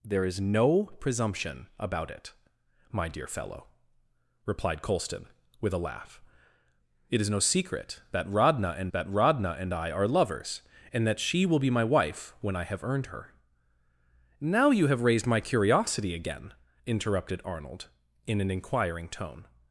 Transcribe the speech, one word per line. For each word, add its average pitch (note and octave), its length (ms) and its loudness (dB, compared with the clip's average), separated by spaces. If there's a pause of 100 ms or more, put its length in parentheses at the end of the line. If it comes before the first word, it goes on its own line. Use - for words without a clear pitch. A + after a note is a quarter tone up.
"There G2+ 220 0
is F#2 160 -2
no A#2 440 4
presumption G#2+ 800 -4 (100)
about F#2+ 320 -4
it, - 240 -16 (560)
my F2+ 180 -4
dear D2+ 200 -8
fellow," - 400 -10 (800)
replied F2 340 -2
Colston, - 460 -4 (320)
with G2 140 0
a F2 100 -2
laugh. - 400 -10 (880)
"It A#2 100 0
is G2+ 80 -2
no G#2 100 0
secret - 640 -2 (100)
that F2+ 160 -2
Radna G#2+ 520 2
and F#2 140 -4
that F2 160 -4
Radna G#2 520 2
and F2+ 140 -4
I E2 180 -4
are F#2+ 160 0
lovers, A#2+ 560 0 (280)
and A2+ 140 0
that - 140 0
she F3+ 260 2
will E3 140 4
be C3+ 100 2
my A#2+ 140 2
wife A2 580 0
when G2 140 -2
I F2 80 -2
have F2+ 200 -6
earned C3+ 240 -2
her." - 280 -16 (1040)
"Now G#3 320 4
you G3 160 6
have C3+ 140 2
raised A#2 260 4
my A2+ 120 4
curiosity G#2+ 760 2
again," D#2 400 -10 (320)
interrupted G2+ 580 0
Arnold, D2+ 440 -8 (360)
in G#2 160 2
an F#2+ 80 2
inquiring F#2 580 0
tone. D2+ 380 -10 (240)